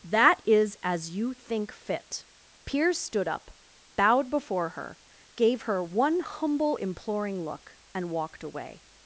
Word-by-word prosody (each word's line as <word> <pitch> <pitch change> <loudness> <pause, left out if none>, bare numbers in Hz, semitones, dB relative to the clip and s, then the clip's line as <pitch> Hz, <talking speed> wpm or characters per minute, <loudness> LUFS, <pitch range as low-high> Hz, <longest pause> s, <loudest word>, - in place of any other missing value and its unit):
"That 220 +6 +7
is 215 -2 +5
as 170 -2 -2
you 225 +8 -3
think 230 -4 -5
fit." - - -6 0.4
Piers 320 +5 +2
stood - - -1
up, - - -5 0.4
bowed 235 +6 +5
before 190 - -1
her, 180 - -11 0.4
gave 235 +1 +3
her 195 -5 -1
one 250 - +2
humble, 305 -2 0
imploring 195 0 -4
look, 150 - -10 0.2
and 180 -2 -4
walked 160 -1 -5
away. - - -10
215 Hz, 140 wpm, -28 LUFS, 180-255 Hz, 0.4 s, That